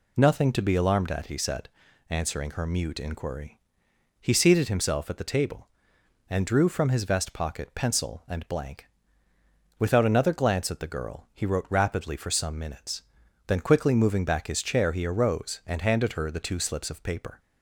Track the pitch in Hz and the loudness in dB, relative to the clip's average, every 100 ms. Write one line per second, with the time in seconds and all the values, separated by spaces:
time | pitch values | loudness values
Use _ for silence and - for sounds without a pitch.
0 | _ - 143 - 135 123 98 90 90 98 | _ 4 4 6 0 2 2 4 4 2
1 | 87 73 - 71 - 65 - _ _ _ | 0 -4 -6 -6 -4 -6 -8 _ _ _
2 | _ 82 82 73 73 82 82 90 82 - | _ -4 -2 -4 -6 -4 -2 -2 -2 -4
3 | 73 78 78 67 76 _ _ _ _ _ | -8 -6 -8 -8 -12 _ _ _ _ _
4 | _ _ - 120 175 175 139 95 - 73 | _ _ 0 4 6 6 4 -2 0 -2
5 | - 90 - 135 143 - - _ _ _ | -4 -10 -4 -2 -2 -6 -16 _ _ _
6 | _ _ _ 95 92 127 175 - 143 127 | _ _ _ -2 2 2 2 2 0 0
7 | 101 95 - - 80 - 71 - 123 - | 0 -2 -2 -6 -6 -6 -12 -4 -2 -2
8 | 58 - - 85 - 85 69 69 _ _ | -4 -10 -8 -8 -6 -6 -6 -14 _ _
9 | _ _ _ _ _ _ _ _ 113 123 | _ _ _ _ _ _ _ _ 4 4
10 | 113 110 151 165 127 95 - 82 80 71 | 6 4 4 2 2 2 -2 -8 -6 -6
11 | 57 55 - - 98 92 - 95 98 95 | -8 -12 -18 -6 -2 -2 0 2 2 0
12 | 80 73 87 - 80 78 78 69 - - | -6 -8 -4 -4 -4 -6 -8 -10 -12 -12
13 | _ _ _ _ - 92 - 151 147 120 | _ _ _ _ -2 -2 4 4 6 4
14 | 110 98 85 78 - 76 - 131 87 92 | 4 2 0 -2 -2 -6 -2 0 0 0
15 | 85 95 120 85 - - - 85 101 113 | -2 0 0 0 -6 -12 -6 -2 2 2
16 | 117 - 78 80 - 90 - 76 - - | 0 -2 -4 -4 -6 -4 -4 -6 -8 -8
17 | - 85 - - _ _ | -6 -6 -8 -16 _ _